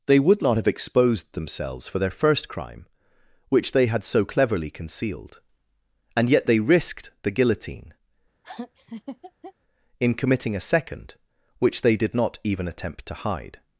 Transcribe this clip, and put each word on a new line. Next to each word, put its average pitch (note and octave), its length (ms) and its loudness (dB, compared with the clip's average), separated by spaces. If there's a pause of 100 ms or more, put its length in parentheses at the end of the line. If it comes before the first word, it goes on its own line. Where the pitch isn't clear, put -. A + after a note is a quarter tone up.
They C#3 120 6
would E3+ 220 4
not B2 160 4
have G#2+ 120 2
exposed A#2+ 640 0
themselves C#2 540 -6
for F#2 120 -6
their F#2+ 100 0
first D3+ 380 0
crime, A#1 380 -14 (640)
which C3 240 2
they B2+ 140 4
had A2 160 -2
so G#2 220 2
cleverly G2+ 460 0
concealed, D#2+ 720 -8 (760)
and A#2+ 120 2
yet C#3 180 4
they A2+ 120 4
risked C#3+ 520 0 (120)
the G2+ 80 -2
guillotine, G2+ 640 -2 (2000)
in A#2+ 160 0
committing B2 400 -2
a F#2 60 -6
second, - 540 -2 (440)
which - 240 0
they A#2 120 4
did G#2 180 -2
not A#2 300 -2
even F#2+ 240 -2
attempt - 380 -10
to F2+ 100 -10
hide. C#2+ 440 -8 (200)